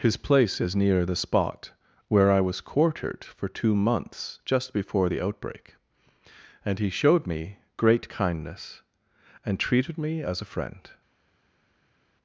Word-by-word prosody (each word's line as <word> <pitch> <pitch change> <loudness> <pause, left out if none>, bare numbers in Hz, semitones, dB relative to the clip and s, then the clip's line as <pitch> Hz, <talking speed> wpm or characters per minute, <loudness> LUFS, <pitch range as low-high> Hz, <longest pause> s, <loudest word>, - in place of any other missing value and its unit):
His 115 -3 +3
place 130 -8 +3
is 90 +2 -1
near 100 -3 +3
the 90 0 -2
spot - - -1 0.3
where 100 -1 +6
I 95 0 +5
was 95 0 -1
quartered 155 +2 -1
for 100 - -7
two 105 +3 0
months 110 +4 -1
just 130 0 0
before 95 -3 0
the - - -2
outbreak, 100 +3 -7 0.9
and 100 -2 -2
he 105 -2 0
showed 150 - +4
me 85 +4 -6 0.2
great 115 +1 +4
kindness, 85 -7 -5 0.6
and 95 - -2
treated 130 +6 +1
me 155 0 -3
as 90 -9 -3
a - - -11
friend. - - -9
100 Hz, 140 wpm, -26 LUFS, 95-130 Hz, 0.9 s, where